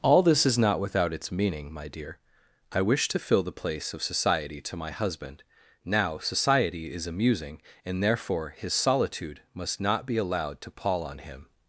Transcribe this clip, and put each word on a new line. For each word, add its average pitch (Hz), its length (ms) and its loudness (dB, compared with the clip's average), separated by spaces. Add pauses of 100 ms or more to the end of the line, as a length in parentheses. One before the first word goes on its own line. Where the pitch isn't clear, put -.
All 151 200 8
this 156 240 6
is 120 100 4
not 104 220 4
without 92 340 0
its - 180 -8
meaning, 87 400 -2
my 76 160 -10
dear. 73 300 -10 (540)
I 95 100 2
wish 110 280 2
to 180 100 -2
fill 104 240 4
the 85 80 -6
place 78 420 -4
of 80 80 -8
society 76 600 0
to - 140 -10
my 80 140 -6
husband; 76 540 -6 (420)
now 90 320 0
society 87 760 0
is 85 140 -6
amusing, 85 560 0 (220)
and 92 180 -2
therefore 95 540 0
his - 180 -6
solitude 98 680 0 (120)
must 90 260 -6
not 101 260 0
be 123 100 -2
allowed 87 460 -2
to - 100 -12
pall 92 320 -2
on 69 140 -8
him. 69 320 -14 (180)